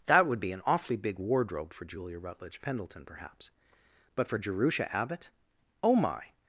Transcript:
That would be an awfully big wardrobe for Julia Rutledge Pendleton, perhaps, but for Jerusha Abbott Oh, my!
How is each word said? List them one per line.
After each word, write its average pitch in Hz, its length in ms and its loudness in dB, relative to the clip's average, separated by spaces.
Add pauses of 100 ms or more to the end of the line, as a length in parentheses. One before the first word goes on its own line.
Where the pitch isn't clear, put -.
That 170 200 8
would 123 120 0
be 95 120 -2
an 95 140 -8
awfully 139 320 2
big 101 220 -2
wardrobe 95 540 0
for - 120 -12
Julia 90 340 -10
Rutledge 87 420 -12
Pendleton, 98 440 -6
perhaps, - 460 -16 (640)
but 127 120 2
for 117 120 -2
Jerusha 101 560 0
Abbott 123 360 -4 (520)
Oh, 240 140 6
my! 110 280 2 (240)